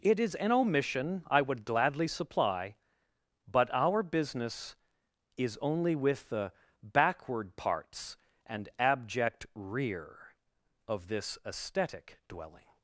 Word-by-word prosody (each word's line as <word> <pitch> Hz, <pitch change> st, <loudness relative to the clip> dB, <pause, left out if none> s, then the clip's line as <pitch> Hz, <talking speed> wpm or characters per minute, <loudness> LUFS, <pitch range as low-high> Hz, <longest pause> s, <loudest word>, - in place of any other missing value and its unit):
It 215 Hz, +2 st, +5 dB
is 230 Hz, -5 st, +1 dB
an 205 Hz, +4 st, +1 dB
omission 175 Hz, -, +2 dB
I 140 Hz, +1 st, +7 dB
would 130 Hz, -6 st, -4 dB
gladly 140 Hz, +8 st, +3 dB
supply, 105 Hz, -, -1 dB, 0.7 s
but 125 Hz, -1 st, +4 dB
our 175 Hz, +12 st, +4 dB
business 145 Hz, -, -3 dB, 0.6 s
is 125 Hz, -4 st, -2 dB
only 165 Hz, +4 st, +1 dB
with 140 Hz, -2 st, 0 dB
the 100 Hz, -3 st, -3 dB, 0.3 s
backward 115 Hz, -, +2 dB
parts -, -, -4 dB, 0.3 s
and 105 Hz, -2 st, -8 dB
'abject 125 Hz, -3 st, +1 dB
rear' 105 Hz, +1 st, -6 dB, 0.5 s
of 100 Hz, -5 st, -4 dB
this 110 Hz, -2 st, -4 dB
aesthetic -, -, -5 dB
dwelling. 80 Hz, +1 st, -15 dB
130 Hz, 110 wpm, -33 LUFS, 110-160 Hz, 0.7 s, I